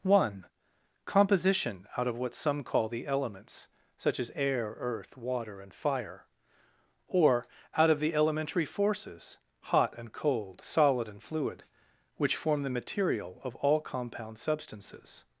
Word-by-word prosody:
One, 120 - +4 0.6
"Composition 190 - +4
out 125 0 0
of 120 -1 -2
what 125 0 -3
some 145 -1 0
call 110 -3 +1
the 120 +2 -5
elements, 135 -8 -3 0.3
such - - 0
as 120 -2 -2
air, 130 -6 0
earth, 125 -2 -5
water, 120 -5 -4
and 100 0 -16
fire," - - -3 0.8
or 150 -9 +5 0.3
"out 160 0 +7
of 155 - +3
the 155 +1 0
elementary 155 +2 +2
forces, 200 - -2 0.2
hot - - +3
and 115 -1 -11
cold, 110 -11 -2
solid 135 -7 +4
and 105 -1 -13
fluid, 155 -2 -4 0.5
which - - +2
form 150 -2 +1
the 130 -2 -2
material 125 - -1
of 130 -3 -6
all 145 +2 +4
compound 120 -6 -7
substances." 150 -9 -4
130 Hz, 140 wpm, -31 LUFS, 115-155 Hz, 0.8 s, out